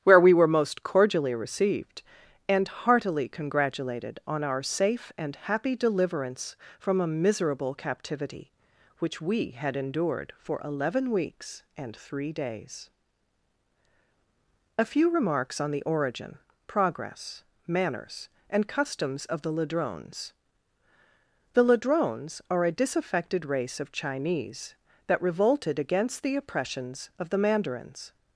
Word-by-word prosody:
where 190 -1 +13
we 180 +1 +11
were 170 -1 +8
most 155 -3 +1
cordially 180 - +4
received, 195 - -2 0.5
and 195 -1 +4
heartily 200 -5 +3
congratulated 140 -5 -2
on 155 -1 -2
our 135 -2 -2
safe 200 - 0
and 150 -4 -6
happy 220 - -1
deliverance 185 - -1 0.2
from 190 -1 +1
a 175 - +1
miserable 160 -6 +1
captivity, 145 +1 -7 0.5
which 165 0 -4
we 205 +7 -1
had 140 +2 -4
endured 155 +5 -3
for - - -5
eleven 155 - -1
weeks 185 -9 -4
and - - -10
three 145 +2 -7
days. 125 -9 -8 1.9
A 225 - +4
few 305 +8 +4
Remarks 150 - 0
on 145 0 -2
the 145 -1 -3
Origin, 150 -6 -2 0.3
Progress, - - -2 0.2
Manners, 180 +2 -3 0.2
and 210 0 +1
Customs 145 - -2
of 165 -2 -5
the 160 - -2
Ladrones 160 +1 -4 1.2
The 245 - +8
Ladrones 240 - +2
are 175 -1 +2
a 170 - +3
disaffected 185 - -1
race 135 -3 -3
of 145 -1 -7
Chinese, 145 +3 -4 0.3
that - - +3
revolted 180 - +2
against 185 - -1
the 275 -1 0
oppressions 130 - -5
of 180 -3 -6
the 195 - 0
mandarins. 205 - -1
165 Hz, 125 wpm, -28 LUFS, 140-200 Hz, 1.9 s, where